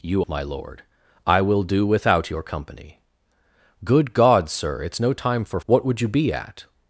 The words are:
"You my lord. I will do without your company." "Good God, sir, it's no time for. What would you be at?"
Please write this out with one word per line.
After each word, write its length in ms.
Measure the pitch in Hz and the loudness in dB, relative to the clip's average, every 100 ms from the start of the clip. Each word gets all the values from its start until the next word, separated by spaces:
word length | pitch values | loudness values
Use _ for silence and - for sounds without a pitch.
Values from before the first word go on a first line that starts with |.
"You 220 | 85 95 85 | -2 -2 -2
my 140 | 76 | -4
lord. 420 | 71 69 - - _ _ _ _ - | -6 -10 -12 -18 _ _ _ _ 2
I 160 | 92 | 4
will 220 | 98 101 | 4 0
do 220 | 90 98 101 | 2 0 2
without 440 | 107 - 90 - | 2 2 2 0
your 120 | 80 | -8
company." 580 | - 80 73 76 78 _ _ _ _ _ _ _ _ _ | -8 -10 -10 -18 -20 _ _ _ _ _ _ _ _ _
"Good 300 | 95 139 135 | 0 2 2
God, 360 | - 120 113 78 | 4 6 6 2
sir, 320 | - 78 65 | -6 -6 -6
it's 200 | 82 - | -8 -4
no 140 | 120 | -4
time 300 | 135 123 120 | -2 -2 -4
for. 160 | 107 92 | -4 -6
What 200 | - - | 2 2
would 160 | 131 117 | 2 -2
you 60 | 117 | 0
be 260 | 131 147 | 0 -2
at?" 320 | 67 - - - _ | -4 -10 -20 -20 _